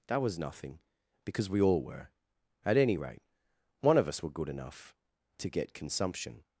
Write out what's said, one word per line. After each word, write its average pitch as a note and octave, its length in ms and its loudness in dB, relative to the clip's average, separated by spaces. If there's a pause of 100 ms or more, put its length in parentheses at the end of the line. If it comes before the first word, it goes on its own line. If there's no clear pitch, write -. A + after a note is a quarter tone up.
That C3 140 0
was G2+ 180 -2
nothing, C#2+ 400 -8 (460)
because G#2 240 -2
we G2+ 120 2
all F#2 220 6
were. C2 260 -12 (560)
At A2 120 4
any B2 200 4
rate, C2 240 -10 (580)
one D#3 180 6
of G2 100 4
us D2 140 -6
were D#2+ 80 -4
good D2 200 -4
enough C2+ 460 -12 (420)
to G2 120 -6
get - 240 -2
consumption. D#2+ 680 -6 (160)